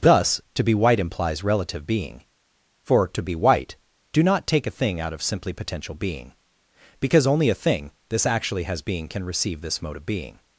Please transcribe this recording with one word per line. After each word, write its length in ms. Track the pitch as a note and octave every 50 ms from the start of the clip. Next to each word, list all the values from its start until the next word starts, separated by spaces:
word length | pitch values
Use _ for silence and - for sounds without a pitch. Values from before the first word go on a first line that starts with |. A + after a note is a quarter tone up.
Thus 400 | - D#3+ D#3 G2 F2 - - - _ _ _
to 80 | - A2
be 100 | G#2 A2
white 260 | G#2 G#2+ A#2+ A#2+ G2+
implies 440 | F2+ F2 - - F#2 E2 D#2 D2+ G2
relative 420 | G2+ G#2+ G2+ F2+ - - D#2 D2
being, 400 | D#2 A2+ G#2+ E2+ B1+ A1+ B1+ _ _ _ _ _ _ _ _ _ _ _ _ _
for 240 | - C3+ A2 F#2+
to 140 | F2 - -
be 140 | F2 F2 E2+
white 420 | D#2+ F#2 B2+ A#2+ D#2 C2 - - _ _ _ _ _ _ _ -
do 100 | D3+ E3
not 240 | F#3 G3 F3 -
take 200 | - D#3+ D3+ -
a 40 | -
thing 280 | - - C3+ G#2+ F2+ E2
out 140 | D#2+ E2 D#2+
of 80 | D#2
simply 320 | - - G#2+ F2+ - F#2+ E2+
potential 420 | - - - F#2 D#2+ - - E2
being; 380 | - G#2 F#2+ D#2+ C2 A#1+ B1+ _ _ _ _ _ _ _ _ _ _ - - _ _
because 260 | - C3+ - D#3+ B2+
only 240 | C3+ C#3+ D#3+ D#3+ A#2+
a 60 | G2
thing 360 | - - E3+ B2 D#2+ C#2+ C#2+ _ _ _ _
this 160 | A2 G#2+ -
actually 380 | C3 A#2 A2+ - - G#2 F#2 E2
has 180 | F#2+ F2+ D#2+
being 260 | - - F#2+ E2+ D#2
can 160 | D2+ - G2+ F#2
receive 380 | F2+ F2 - - G#2 E2+ D2
this 200 | E2 D#2+ - -
mode 160 | - D#2 D2
of 100 | C#2+ D2
being. 340 | - G#2+ F#2 C#2 A1+ - _ _ _ _